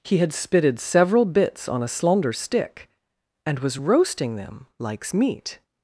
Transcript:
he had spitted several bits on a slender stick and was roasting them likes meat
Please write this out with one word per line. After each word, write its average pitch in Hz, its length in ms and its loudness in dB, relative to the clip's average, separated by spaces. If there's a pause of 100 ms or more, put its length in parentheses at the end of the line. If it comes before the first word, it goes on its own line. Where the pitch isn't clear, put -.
he 196 140 0
had 170 160 2
spitted 151 460 2
several 190 460 4
bits 180 440 0
on 123 140 -2
a 120 40 -2
slender 170 460 0
stick - 560 -6 (560)
and 147 140 -2
was 127 200 -4
roasting 151 580 0
them 104 320 -14 (100)
likes 110 360 -8
meat - 460 -2 (240)